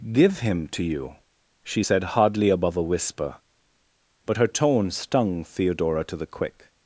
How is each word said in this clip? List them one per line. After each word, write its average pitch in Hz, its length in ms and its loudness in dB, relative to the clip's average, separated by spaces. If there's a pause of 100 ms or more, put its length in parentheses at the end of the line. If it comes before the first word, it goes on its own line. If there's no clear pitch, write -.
(100)
"Give 170 280 4
him 87 300 -2
to - 140 -6
you?" 73 320 -4 (480)
she - 200 -2
said, 98 220 2 (120)
hardly 107 360 4
above 87 260 0
a 90 60 0
whisper, 82 540 -4 (880)
but 110 120 0
her 113 100 4
tone 120 440 0
stung 92 520 -2
Theodora 82 640 -2
to - 120 -10
the 78 100 -8
quick. - 400 -8 (200)